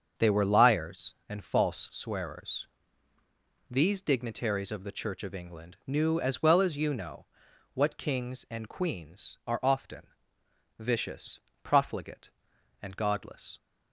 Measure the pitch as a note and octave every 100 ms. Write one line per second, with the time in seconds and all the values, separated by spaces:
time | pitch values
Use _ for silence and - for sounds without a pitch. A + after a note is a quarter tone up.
0 | _ _ A2+ G2+ G2 G#2 B2 F#2+ D#2+ F#2+
1 | - _ - G#2 - A#2+ F#2+ - - -
2 | A2+ G2+ E2 D2 - - - _ _ _
3 | _ _ _ _ _ _ _ B2 F3+ G3
4 | - C3 A#2+ - A2+ G2+ G2+ G#2 G2 -
5 | A2 F#2+ G2 F2+ F2 E2+ E2 - - C#3+
6 | D#3+ D#3+ C3+ - D#3+ F3+ F#3+ C#3+ D3+ B2+
7 | E2+ C2+ - _ _ _ _ - D3 -
8 | D3+ C3 B2 B2+ - A2+ A2 - F3+ G2
9 | D#2+ F2+ - - - A#2 C3 C3+ - -
10 | - _ _ _ _ _ _ - A2 A#2
11 | - - - - _ _ - C#3+ - G2
12 | F2 - - _ _ _ _ _ G2 -
13 | G#2 G2+ - - - - _ _ _